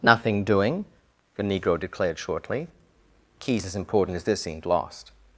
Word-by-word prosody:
"Nothing 115 -3 +6
doing," 105 - +3 0.5
the 100 - -2
negro 95 -3 +1
declared - - -2
shortly. - - -4 0.7
"Keys 115 -7 -1
as 95 - -7
important 95 -1 +1
as 85 - -6
this 110 -3 +1
seemed 80 -2 -8
lost. - - -1
100 Hz, 145 wpm, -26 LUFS, 95-110 Hz, 0.7 s, Nothing